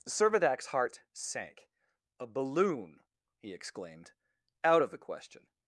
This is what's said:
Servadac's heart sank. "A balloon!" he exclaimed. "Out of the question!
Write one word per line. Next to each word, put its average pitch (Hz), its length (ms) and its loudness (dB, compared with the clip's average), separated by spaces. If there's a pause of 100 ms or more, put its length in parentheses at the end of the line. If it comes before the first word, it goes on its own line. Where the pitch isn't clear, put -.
Servadac's 175 600 2
heart - 360 -2 (100)
sank. - 560 -10 (500)
"A 123 60 -10
balloon!" 135 760 0 (360)
he 101 160 -12
exclaimed. 82 600 -14 (500)
"Out 165 200 6
of 127 100 0
the 85 60 -14
question! - 520 -14 (200)